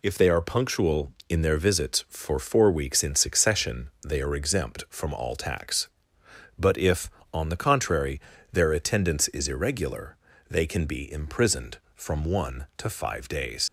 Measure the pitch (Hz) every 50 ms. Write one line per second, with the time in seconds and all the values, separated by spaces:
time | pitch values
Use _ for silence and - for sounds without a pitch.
0 | - 98 92 - 98 90 85 85 82 - - 120 131 127 - - 101 82 76 76
1 | 71 69 - - - _ 90 82 78 78 78 78 82 101 98 85 71 - - -
2 | - _ - - - - 76 65 - - - 113 110 104 85 78 71 65 - -
3 | - 71 73 82 85 69 - - - 110 107 - - - 62 62 62 - _ _
4 | - 76 76 69 65 73 73 71 71 73 90 98 71 53 - - - _ - -
5 | - 76 71 - 62 60 58 - - - 60 - - - - - - - _ _
6 | _ _ _ _ _ - - - - - _ - 90 95 - - 90 92 87 -
7 | - - - - - _ - 80 80 78 87 - - 147 143 127 - - 87 73
8 | 69 67 69 67 - - - - - _ - 92 85 78 78 73 - - - 104
9 | 95 87 78 71 - - - 65 69 73 65 65 87 127 139 120 80 65 58 53
10 | - - - _ _ _ - - _ _ - 87 82 78 - 90 80 71 - 69
11 | 69 - 73 76 76 - - - 120 107 - - 57 - - - _ _ _ -
12 | - - 87 76 76 82 95 101 78 65 64 64 67 - _ - - 113 - -
13 | - 57 52 55 62 - 78 71 65 58 55 60 - -